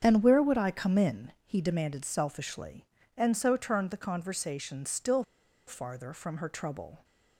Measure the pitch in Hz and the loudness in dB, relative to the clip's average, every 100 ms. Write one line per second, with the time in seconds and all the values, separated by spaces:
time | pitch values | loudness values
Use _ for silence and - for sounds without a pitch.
0 | 226 220 233 269 285 247 196 - 190 190 | 8 8 8 8 6 2 0 0 2 4
1 | 180 107 123 _ _ 196 170 170 156 143 | 4 0 -12 _ _ -2 0 -2 -2 -6
2 | - - 147 - 139 - 80 - _ _ | -6 -4 -4 -4 -10 -10 -12 -16 _ _
3 | _ - 233 226 254 254 - 208 185 202 | _ -2 0 2 2 0 0 -2 -2 -6
4 | - 175 180 185 165 143 - 135 143 - | -6 -6 -6 -6 -6 -8 -8 -10 -8 -4
5 | - 262 - _ _ _ - - 123 127 | 0 0 -2 _ _ _ -20 -12 -10 -10
6 | 123 156 170 156 160 - 160 135 80 - | -12 -10 -10 -8 -8 -6 -8 -8 -12 -18
7 | _ _ _ | _ _ _